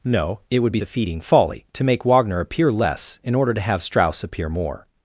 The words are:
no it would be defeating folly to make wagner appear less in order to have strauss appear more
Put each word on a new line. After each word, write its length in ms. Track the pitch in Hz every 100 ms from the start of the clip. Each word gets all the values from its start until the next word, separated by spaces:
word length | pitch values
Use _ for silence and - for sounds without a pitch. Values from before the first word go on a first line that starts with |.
no 360 | 127 113 80 104 _
it 100 | 123
would 140 | 117
be 60 |
defeating 460 | 110 98 - 101 82
folly 440 | - 151 85 - _
to 140 | -
make 200 | 131 123
wagner 360 | 120 127 110 90
appear 320 | 87 - 160
less 480 | 110 95 69 - -
in 120 | 127
order 180 | 127 127
to 80 | 110
have 200 | 101 95
strauss 400 | - - 85 -
appear 280 | 90 - 80
more 360 | 85 80 65 _ _